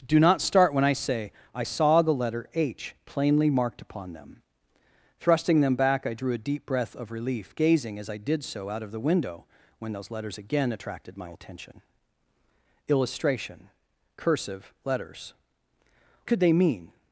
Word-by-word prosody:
Do 155 Hz, +5 st, +5 dB
not 175 Hz, +4 st, +6 dB
start 180 Hz, -5 st, +5 dB
when 135 Hz, -1 st, +3 dB
I 140 Hz, 0 st, +5 dB
say 115 Hz, -6 st, -3 dB, 0.2 s
I 120 Hz, -, -4 dB
saw 155 Hz, +6 st, +5 dB
the 160 Hz, -1 st, +2 dB
letter 120 Hz, -3 st, -4 dB
H 155 Hz, -8 st, -3 dB
plainly 145 Hz, +2 st, +2 dB
marked 125 Hz, -4 st, -1 dB
upon 95 Hz, -4 st, -12 dB
them. -, -, -18 dB, 0.8 s
Thrusting 165 Hz, -2 st, +4 dB
them 135 Hz, -2 st, +3 dB
back, 135 Hz, +1 st, +2 dB
I 115 Hz, -, -4 dB
drew 125 Hz, +2 st, -2 dB
a 120 Hz, -, -4 dB
deep 145 Hz, +6 st, -5 dB
breath 125 Hz, -4 st, -3 dB
of 120 Hz, -3 st, -11 dB
relief, 115 Hz, -3 st, -5 dB
gazing, 155 Hz, -10 st, +2 dB
as 105 Hz, -, -10 dB
I 105 Hz, -, -6 dB
did 145 Hz, +8 st, -2 dB
so, 100 Hz, -6 st, -7 dB
out 110 Hz, +2 st, -5 dB
of 110 Hz, -2 st, -10 dB
the 110 Hz, -, -7 dB
window, 135 Hz, -, -1 dB, 0.3 s
when 110 Hz, -1 st, -8 dB
those 100 Hz, -1 st, -10 dB
letters 110 Hz, -3 st, -7 dB
again 125 Hz, +5 st, -1 dB
attracted 100 Hz, -3 st, -10 dB
my 90 Hz, -3 st, -11 dB
attention. 85 Hz, -, -16 dB, 1.0 s
Illustration: 135 Hz, -2 st, -1 dB, 0.5 s
(Cursive 95 Hz, 0 st, -2 dB
letters) -, -, -6 dB, 0.9 s
Could 235 Hz, 0 st, +2 dB
they 175 Hz, -3 st, +5 dB
mean? 155 Hz, -, +2 dB
130 Hz, 165 wpm, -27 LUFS, 110-150 Hz, 1.0 s, not